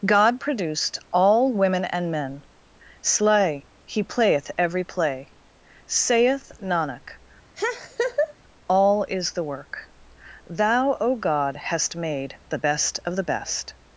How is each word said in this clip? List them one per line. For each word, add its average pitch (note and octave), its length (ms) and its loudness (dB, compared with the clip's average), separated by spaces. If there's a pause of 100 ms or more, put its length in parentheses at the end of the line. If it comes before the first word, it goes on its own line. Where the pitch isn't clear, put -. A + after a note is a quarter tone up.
God G#3 340 4
produced F#3 580 -4 (160)
all A3 400 4
women F#3+ 320 2
and F3 260 -4
men; C#3+ 340 -6 (580)
slay G3+ 640 2 (200)
He - 180 -4
playeth G3+ 540 0
every F3+ 280 0
play. C#3+ 480 -4 (540)
Saith B3 760 0
Nanak, D#3+ 560 -4 (1500)
all G3 400 4
is F#3 240 -4
the F3 100 -4
work C#3+ 480 -10 (560)
Thou, A3+ 540 2
O B3 160 0
God, D3 400 0
hast - 400 -4
made D3+ 400 -4 (140)
the D#3 80 -2
best - 460 -2
of F3 120 -4
the F#3+ 80 -2
best. - 500 -6 (220)